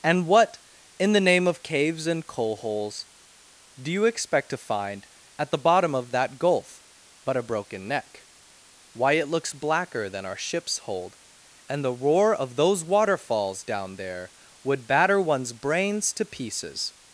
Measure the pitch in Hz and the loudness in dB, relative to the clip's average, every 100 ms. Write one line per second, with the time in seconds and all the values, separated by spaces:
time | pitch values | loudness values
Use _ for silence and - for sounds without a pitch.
0 | 160 180 165 208 220 - - - - - | 2 2 6 6 4 0 -20 -20 -20 -2
1 | 196 208 185 180 180 170 - 156 151 160 | 2 4 6 6 4 0 -4 0 0 0
2 | 156 165 - - 113 107 113 107 104 - | -2 -4 -4 -4 -4 -2 -4 -4 -4 -8
3 | - - - - - - - - 131 185 | -14 -20 -20 -20 -20 -20 -20 -10 -4 2
4 | 226 226 - 147 - 131 - 104 101 101 | 2 0 0 0 0 -10 -4 -4 -4 -8
5 | - - - - 151 151 147 180 170 135 | -14 -20 -20 -8 -4 2 4 4 4 -2
6 | 120 127 127 131 170 147 - - - - | -2 -2 -2 0 2 2 -2 -20 -20 -20
7 | - - - 131 113 110 101 95 98 139 | -20 -10 -4 -4 -2 -6 -6 -12 -6 -6
8 | - - - - - - - - - 113 | -6 -20 -20 -20 -20 -20 -20 -20 -20 0
9 | 131 156 143 165 - 143 147 160 180 127 | 2 2 2 -2 -4 -6 -2 -2 -2 -6
10 | 98 98 98 92 - 170 - - - 95 | -6 -6 -8 -8 -6 -6 -4 -8 -6 -8
11 | 92 - - - - - - 143 135 123 | -8 -16 -20 -20 -20 -20 -10 -4 -4 0
12 | 139 170 214 208 131 123 165 196 160 202 | 2 4 4 2 -2 2 2 2 0 2
13 | 208 180 - 110 98 95 - 104 95 95 | 2 0 -2 -2 -2 -6 -6 -6 -6 -10
14 | 95 90 90 - - - 131 135 117 135 | -10 -10 -12 -18 -20 -8 -2 -2 2 4
15 | 185 202 170 139 123 117 139 165 202 208 | 6 4 2 0 -2 -6 -2 0 0 -2
16 | - - 220 - 113 - 82 - - - | -4 -4 -6 -6 -8 -8 -10 -8 -10 -10
17 | - | -20